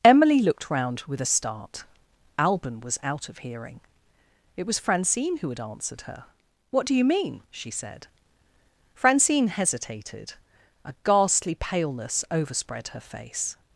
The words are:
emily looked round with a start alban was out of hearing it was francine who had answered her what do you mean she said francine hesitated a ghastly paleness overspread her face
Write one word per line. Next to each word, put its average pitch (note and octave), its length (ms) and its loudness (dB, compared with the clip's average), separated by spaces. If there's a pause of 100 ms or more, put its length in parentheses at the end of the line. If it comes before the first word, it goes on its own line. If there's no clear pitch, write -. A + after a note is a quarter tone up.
emily C#4+ 360 10
looked F#3 300 2
round B2+ 380 -2
with C3+ 140 -6
a B2+ 40 -2
start - 600 -4 (520)
alban D3+ 420 0
was A#2+ 240 -6
out C#3+ 260 -6
of - 100 -18
hearing A#2 440 -12 (720)
it F3+ 100 -6
was A3 140 -2
francine A#3+ 580 0
who D3 120 -6
had A#2+ 100 -8
answered A2 420 -10
her - 220 -14 (460)
what C4 160 0
do C#4 80 0
you B3+ 100 4
mean C#4+ 460 0
she - 200 -14
said - 360 -12 (880)
francine C4+ 560 4
hesitated A2 880 -4 (500)
a C#3+ 80 -12 (100)
ghastly G3 520 2
paleness C#3+ 760 -4
overspread C3+ 580 -4
her A2+ 120 -12
face - 560 -10 (180)